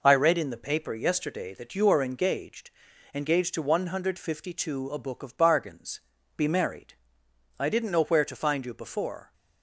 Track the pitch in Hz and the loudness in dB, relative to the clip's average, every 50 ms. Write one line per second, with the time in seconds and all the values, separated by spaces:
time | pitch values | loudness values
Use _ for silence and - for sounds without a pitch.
0 | - 139 139 131 139 160 175 170 160 139 120 113 - 143 147 160 151 135 113 110 | 6 6 6 6 6 4 2 2 -2 -4 -6 -8 -6 -4 -4 -4 -2 -6 -6 -2
1 | 120 165 180 - - 151 - 107 92 92 98 - 120 - - 190 208 208 175 147 | -2 0 -2 -2 -6 -6 -8 -8 -10 -10 -10 -12 -14 -10 -2 2 4 4 4 4
2 | 135 127 127 - 180 190 160 107 82 87 - - _ - _ _ - - _ - | 2 0 -2 0 0 0 0 -2 -6 -12 -16 -18 _ -20 _ _ -20 -20 _ -20
3 | - - - 143 147 135 165 180 180 - - 175 147 135 156 175 185 175 175 190 | -20 -10 -8 -6 0 2 2 2 2 -2 -4 -4 0 0 0 0 0 -2 -4 -4
4 | 180 190 180 - - - 156 - - 185 - - - 160 143 135 131 135 147 143 | -4 -4 -6 -4 -6 -6 -6 -6 -6 -12 -8 -6 -6 -4 -4 -4 -4 -6 -6 -6
5 | 113 135 123 _ - 123 - - 165 170 160 139 - 98 87 - _ - - - | -6 -8 -8 _ -12 -14 0 4 4 6 6 4 0 -4 -16 -14 _ -14 -14 -14
6 | _ _ _ _ _ _ _ - 151 151 165 185 170 113 82 76 - - _ _ | _ _ _ _ _ _ _ -2 0 2 2 2 0 0 -4 -10 -16 -20 _ _
7 | _ _ _ _ _ _ _ _ _ _ _ - 135 151 196 233 233 208 175 165 | _ _ _ _ _ _ _ _ _ _ _ -4 -2 0 0 0 -2 2 2 2
8 | 151 - 170 156 147 - 131 - - 151 147 139 127 123 110 - 113 - - 214 | 2 4 4 2 2 2 -4 -2 0 0 0 -2 -4 -8 -8 -10 -12 -8 -6 -6
9 | 185 123 101 - - _ _ _ _ _ _ _ | -4 -4 -6 -10 -14 _ _ _ _ _ _ _